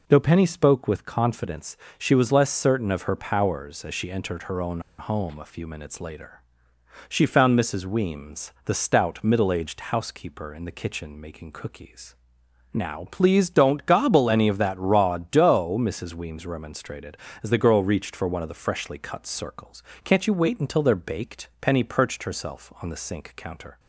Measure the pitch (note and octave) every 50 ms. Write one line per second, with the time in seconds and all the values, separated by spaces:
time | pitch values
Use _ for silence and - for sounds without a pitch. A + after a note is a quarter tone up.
0 | _ _ C#3+ C#3+ - C3+ E3 F#3+ F#3+ E3+ - - - C#3+ C#3 C3 - - G2+ -
1 | _ - - A#2 A#2 A#2+ A2 - - F2+ D#2 D2 - - - _ - - - _
2 | - - C#3+ B2+ B2 A2 C#3 C#3 C#3 C3+ - - - C#3 C3 C3 A#2 G2 F#2+ F2
3 | - - F#2+ - - - G#2+ G2+ G2+ F#2+ E2 C#2 C#2+ D2 - - - D#2 D2+ -
4 | - F2 F#2 F#2+ F#2+ - F2+ E2+ - - F#2+ F2+ F2+ F2 F2 E2+ - _ _ -
5 | - - A2 G#2+ F#2+ D#2+ D2 D2+ D2+ - - - E2 D#2+ D#2 D2+ D2+ C#2+ - -
6 | F2 E2 D#2 D2 C2+ - - - _ _ _ _ _ _ _ _ _ _ - -
7 | - _ - - D#3+ - - C#3+ C3 B2+ B2 A#2+ A2+ - - G2 F2+ F#2 G2+ A2+
8 | G#2+ E2+ D#2 C#2+ C#2+ D2 D2 - - - _ _ _ - G2+ - - - - A#2
9 | F#2+ E2+ - - - A2 A#2 A#2 G#2 F#2 F2+ E2+ D#2+ D2+ - - - - - A2+
10 | - - - - - E2 _ - E2 D2+ D2 D#2+ E2+ E2+ - - - G#2 - -
11 | - D2+ D2 D2+ D2+ D#2 - - - D#2+ - - - - - - - - _ -
12 | - - _ _ _ _ _ _ _ _ _ _ _ _ - A2+ F#2+ D#2 D2+ D#2
13 | F2+ - - - F3+ F#3 F#3+ G3 F#3+ F3 _ D#3 C#3 C3+ C#3+ D3 - - F3 G3+
14 | C4+ C#4+ F#3 D3 B2+ A#2 A2 A2 A2 G#2+ G2+ G2 G#2 F#2+ F#2+ F#2 F#2 F#2+ G#2 G#2
15 | G2 F2+ F2 E2+ E2+ - - D3 E3+ F3 C3+ G2+ F2 E2 F#2 A#2 B2 G2+ F2 -
16 | - E2+ E2 E2+ E2+ D#2+ D#2+ D#2 D#2+ E2+ E2+ D#2 D#2 D2+ D#2 - - - D2+ C#2+
17 | D2 D2 - _ - - - - - G#2 A#2 A2 - A#2 A2 G#2 F#2 F#2+ G#2 F#2
18 | - - - - G2 F2+ F2 F2 E2 D#2 E2 - - - F#2+ - - - D2+ C#2
19 | - - - - _ - - - - - _ - - - _ - _ - - -
20 | _ - F#3+ F#3 - A3 G#3 F3 E3 E3 B3 - D3 C3 - D#3 D3 C3+ G#2+ F2+
21 | - - D#2+ E2+ A2+ _ - - - _ _ _ - C#3+ C3+ C3 A2+ - - -
22 | C3 A#2+ - - - F#2+ F2+ - - D#2+ C2+ - - - - - - E2+ D#2+ -
23 | - - F#2 D2+ - - _ - - F2 E2 - - C#2 - _ _